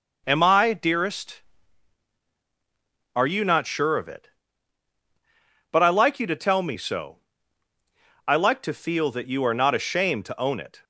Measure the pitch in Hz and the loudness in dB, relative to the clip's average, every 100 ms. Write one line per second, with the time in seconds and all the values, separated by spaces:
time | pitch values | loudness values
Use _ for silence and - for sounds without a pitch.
0 | _ _ - 147 175 196 226 202 165 170 | _ _ -2 2 4 4 2 0 -2 -2
1 | 190 - - - _ _ _ _ _ _ | -2 -6 -14 -20 _ _ _ _ _ _
2 | _ _ _ _ _ _ _ _ _ _ | _ _ _ _ _ _ _ _ _ _
3 | _ 123 135 196 196 165 - - 151 143 | _ -2 0 0 0 0 0 -2 0 -2
4 | 80 - _ _ _ _ _ _ _ _ | -4 -16 _ _ _ _ _ _ _ _
5 | _ _ _ _ _ _ _ 160 175 185 | _ _ _ _ _ _ _ 2 4 4
6 | 262 - 214 156 202 190 175 107 - 92 | 2 2 -6 -2 0 0 -2 -6 -6 -6
7 | 73 - _ _ _ _ _ _ _ _ | -8 -16 _ _ _ _ _ _ _ _
8 | _ _ - 147 196 262 - 139 - 170 | _ _ 0 2 2 0 -6 -6 -4 -2
9 | 151 120 127 135 127 117 135 - - 175 | -2 -4 -6 -2 0 2 2 2 -2 -2
10 | 190 123 92 - 131 117 69 - | -2 -2 -6 -4 -4 -4 -10 -20